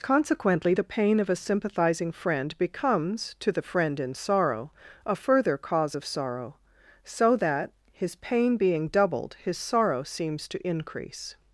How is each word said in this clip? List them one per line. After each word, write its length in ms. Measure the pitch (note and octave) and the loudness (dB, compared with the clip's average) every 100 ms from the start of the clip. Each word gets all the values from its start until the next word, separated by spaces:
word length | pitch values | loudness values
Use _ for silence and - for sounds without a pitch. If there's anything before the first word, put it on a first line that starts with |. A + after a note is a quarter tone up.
Consequently 720 | - C#4 D4+ D#4+ G3+ F3 F3 | 2 2 2 0 2 2 2
the 140 | F#3 | 0
pain 340 | - - G#3 G#3+ | 0 0 2 2
of 100 | G3 | 2
a 60 | |
sympathizing 760 | F3+ - G3+ G3+ - E3+ E3 E3+ | -2 0 -2 -2 0 0 2 -4
friend 440 | - F#3 D3 C#3+ - | -4 -2 -2 -4 -2
becomes, 760 | F3 - C#4 G3+ D#3+ A3 - - | -4 0 0 2 0 -4 -8 -4
to 100 | - | -2
the 100 | F3 | -2
friend 380 | - F3+ D#3+ C#3+ | -2 0 0 -2
in 160 | B2+ | -4
sorrow, 560 | C3+ - G3 D#3+ A2 C3+ _ - - | -6 0 2 2 0 -8 _ -20 -12
a 100 | - | -6
further 420 | F#3+ - C4+ A3+ C#3+ | -4 4 4 4 -2
cause 400 | - E3 D3+ | 0 0 0
of 100 | C#3+ | -4
sorrow: 520 | - D#3 C3 B2 A#2+ - _ _ - _ | -6 -6 -4 -6 -8 -14 _ _ -20 _
so 320 | - - A3+ | -18 2 4
that, 360 | B3 E3+ C#3+ E3 _ _ | 4 2 0 -2 _ _
his 240 | _ F3+ | _ -6
pain 420 | - - A#3+ A#3+ A#3 | -6 -2 2 2 4
being 320 | F#3 D#3+ D#3 | 4 2 2
doubled 460 | G3+ G3 B2+ - - | 2 2 0 -6 -8
his 140 | - F3 | -6 -6
sorrow 460 | - A#3 G#3+ B2+ | 0 2 2 0
seems 440 | D3 - D#3+ D3+ - | -4 -6 -4 -4 -6
to 100 | - F3+ | -6 -2
increase. 720 | E3 D#3+ - - - - - _ | -4 -4 -10 -10 -12 -16 -16 _